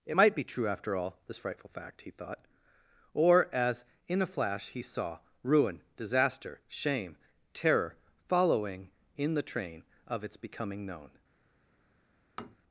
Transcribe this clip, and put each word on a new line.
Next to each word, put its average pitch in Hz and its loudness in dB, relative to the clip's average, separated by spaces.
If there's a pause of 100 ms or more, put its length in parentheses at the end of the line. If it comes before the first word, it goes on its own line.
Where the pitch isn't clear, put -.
It 156 -2
might 208 6
be 143 -2
true, 117 -2
after 101 -2
all, 92 -4
this - -12
frightful - -8
fact, - -14
he 101 -12
thought, - -12 (680)
or 175 6
as 123 0 (220)
in 190 0
a 180 0
flash 107 -4
he 120 -8
saw 85 -6 (240)
ruin, 123 2 (140)
disaster, 117 -2
shame, 110 -4 (360)
terror 113 2 (300)
following 107 2 (260)
in 151 0
the 147 0
train 85 -8 (220)
of 107 -6
its 107 -10
becoming 101 -8
known. 78 -12 (1500)